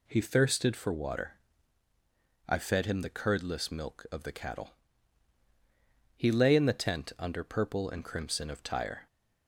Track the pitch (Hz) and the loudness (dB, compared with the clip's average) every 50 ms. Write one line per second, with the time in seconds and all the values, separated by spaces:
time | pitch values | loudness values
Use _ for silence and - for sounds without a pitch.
0 | _ _ - 117 107 - - 131 135 131 - - - 123 110 - - - 87 78 | _ _ 0 0 0 4 4 4 4 4 2 2 2 0 0 0 -4 -4 -4 -2
1 | 69 67 62 - 50 - - _ _ _ _ _ _ _ _ _ _ _ _ _ | -4 -4 -4 -4 -6 -8 -10 _ _ _ _ _ _ _ _ _ _ _ _ _
2 | _ _ _ _ _ _ _ _ _ - - 90 - - 104 95 92 107 98 95 | _ _ _ _ _ _ _ _ _ -2 -2 -2 0 0 0 0 2 0 -2 -2
3 | 90 - _ - - 110 101 95 92 90 85 78 - - 82 80 78 - - - | -2 -4 _ -2 0 0 0 0 0 -4 -4 -4 -4 -6 -4 -6 -6 -8 -10 -12
4 | - - - 78 - - - - - 67 - - - - _ _ _ _ _ _ | -14 -10 -10 -8 -8 -10 -10 -8 -10 -8 -8 -8 -10 -12 _ _ _ _ _ _
5 | _ _ _ _ _ _ _ _ _ _ _ _ _ _ _ _ _ _ _ _ | _ _ _ _ _ _ _ _ _ _ _ _ _ _ _ _ _ _ _ _
6 | _ _ _ _ - 117 113 117 127 135 147 151 147 131 - - - - 87 80 | _ _ _ _ 2 2 6 6 6 8 8 8 6 4 2 2 -2 -2 -2 -2
7 | 76 - - - 82 87 85 87 85 _ - 110 107 - - 98 98 - - - | -6 -10 -8 -6 -6 -4 -4 -6 -8 _ 0 0 0 0 0 -4 -2 -2 -6 -8
8 | - - - 87 80 71 - - 80 76 76 - _ - - 62 58 52 - - | -10 -6 -6 -6 -4 -2 -4 -4 -4 -6 -8 -8 _ -4 -2 -2 -2 -4 -6 -10
9 | - _ _ _ _ _ _ _ _ | -14 _ _ _ _ _ _ _ _